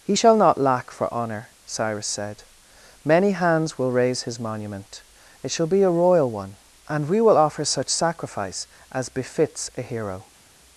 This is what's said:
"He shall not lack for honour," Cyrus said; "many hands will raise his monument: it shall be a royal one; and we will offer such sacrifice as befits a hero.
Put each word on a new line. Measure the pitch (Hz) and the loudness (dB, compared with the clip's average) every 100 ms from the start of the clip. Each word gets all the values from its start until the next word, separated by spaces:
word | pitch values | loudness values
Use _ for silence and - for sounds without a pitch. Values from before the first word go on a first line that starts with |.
"He | - | 0
shall | 202 233 220 | 4 6 8
not | 175 143 | 4 4
lack | 135 123 - | 2 0 -4
for | - 113 | -6 -4
honour," | 117 113 107 117 _ - | -4 -6 -8 -12 _ -14
Cyrus | - 110 107 - | -6 -4 -4 -6
said; | - 104 104 - _ _ - - - | -8 -10 -12 -20 _ _ -20 -20 -10
"many | 139 165 202 | 2 4 4
hands | 180 175 160 160 - | 0 0 0 -2 -2
will | 127 | 0
raise | 123 123 127 | 2 0 0
his | - 117 | -8 -8
monument: | 113 107 104 98 101 - - - - - | -8 -8 -10 -12 -14 -20 -20 -20 -20 -12
it | 131 | -8
shall | - 160 | -4 0
be | 196 | 2
a | 190 | 4
royal | 170 180 180 131 | 4 4 4 2
one; | 104 98 104 _ _ - | -2 -8 -14 _ _ -8
and | 151 147 | -6 0
we | 214 | 2
will | 226 151 | 6 6
offer | 151 - | 4 0
such | 147 - 127 | -4 -4 -4
sacrifice | - 170 170 - - 98 - - - - | -2 -2 -4 -10 -8 -8 -10 -14 -18 -10
as | 131 123 | -8 -6
befits | 131 123 - 151 - - - | -8 -6 -2 -2 -2 -12 -10
a | |
hero. | 117 117 104 92 - _ _ _ _ | -10 -8 -8 -10 -14 _ _ _ _